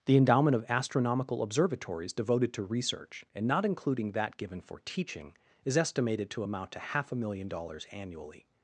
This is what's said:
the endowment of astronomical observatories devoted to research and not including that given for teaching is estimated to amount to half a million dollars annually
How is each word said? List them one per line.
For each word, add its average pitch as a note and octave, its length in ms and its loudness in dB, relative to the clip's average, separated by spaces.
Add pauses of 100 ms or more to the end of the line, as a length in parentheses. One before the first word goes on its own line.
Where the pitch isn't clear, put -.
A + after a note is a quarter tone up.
the C3+ 120 8
endowment C3 380 8
of A2+ 140 -2
astronomical B2 720 0
observatories G#2 680 -2
devoted A#2+ 400 2
to G#2+ 100 -6
research G#2+ 600 -6 (120)
and G#2 120 -2
not E3 180 2
including C3 460 -2
that G#2+ 260 -4
given F#2 220 -8
for - 240 -14
teaching - 520 -8 (280)
is C3+ 140 0
estimated A2+ 540 0
to A2+ 120 -4
amount G2+ 300 -6
to - 80 -10
half - 320 -4
a C3 40 -4
million G#2 320 -4
dollars E2 440 -8
annually E2+ 540 -12 (180)